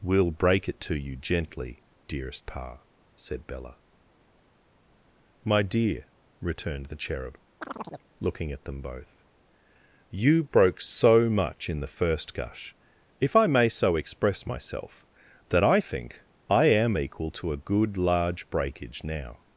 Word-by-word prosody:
'We'll 95 -1 +3
break 90 +4 +2
it - - -6
to 80 - -3
you 70 -2 -8
gently, 80 -3 -5 0.2
dearest 65 -3 -8
Pa,' 65 -2 -12 0.4
said - - -9
Bella. 65 -1 -13 1.7
'My 105 -1 +4
dear,' 110 +2 -1 0.3
returned 70 -1 -6
the 75 - -12
cherub, 65 -3 -7 0.8
looking 75 -4 -4
at - - -13
them 70 0 -10
both, 65 -2 -14 0.8
'you 145 - +3
broke 95 -9 +4
so 115 +1 +6
much 95 - -1
in 75 -4 -4
the 65 - -9
first 80 -3 -1
Gush, - - -10 0.4
if 135 - 0
I 225 0 +8
may 120 -5 +5
so 90 -6 +3
express 75 - -1
myself - - -6 0.4
that - - +4
I - - +6
think - - -9 0.3
I - - +6
am 110 -1 +4
equal 80 +3 -5
to 85 -5 -5
a - - -4
good 100 +6 0
large 90 -1 0
breakage 70 -1 -5
now. 70 -5 -8
85 Hz, 140 wpm, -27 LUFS, 70-100 Hz, 1.7 s, I